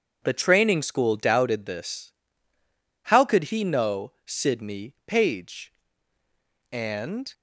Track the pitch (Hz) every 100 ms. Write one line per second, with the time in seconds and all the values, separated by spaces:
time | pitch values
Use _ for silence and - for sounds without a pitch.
0 | _ _ - 123 - 185 220 170 - -
1 | 117 110 117 117 127 107 101 87 - -
2 | - _ _ _ _ _ _ _ _ _
3 | - 240 262 202 147 220 196 139 110 98
4 | 110 _ - - 147 117 104 101 110 _
5 | - 226 208 101 87 - - _ _ _
6 | _ _ _ _ _ _ _ 123 110 104
7 | 127 220 262 -